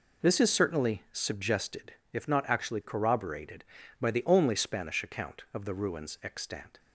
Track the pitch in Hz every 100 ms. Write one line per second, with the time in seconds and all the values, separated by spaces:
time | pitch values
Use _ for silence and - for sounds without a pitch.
0 | _ _ 165 - 226 - 180 165 120 104
1 | _ - - 101 98 104 - - - -
2 | _ 120 - 143 - 120 - 110 - 110
3 | 110 120 95 76 76 90 - - - _
4 | 117 117 - 185 143 104 - 101 82 -
5 | - - 82 - - 110 104 95 101 82
6 | 78 - 101 - - 78 - - _